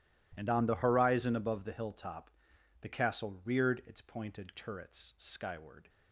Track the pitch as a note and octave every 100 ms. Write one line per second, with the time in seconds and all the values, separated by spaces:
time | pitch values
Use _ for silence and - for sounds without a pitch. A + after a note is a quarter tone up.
0 | _ _ _ - G#2 A#2+ A#2 A2+ B2 B2
1 | B2+ B2+ B2 A#2 G#2+ G#2+ F#2+ G2+ A2 -
2 | F#2+ E2 - _ _ _ _ _ G#2+ -
3 | A#2+ - G#2+ F#2+ G2 B2+ C3 A#2+ - G#2+
4 | - A#2 G#2+ G2+ F#2 - - F#2+ D#2+ -
5 | - - - - G2+ E2 D#2 D#2+ - _
6 | _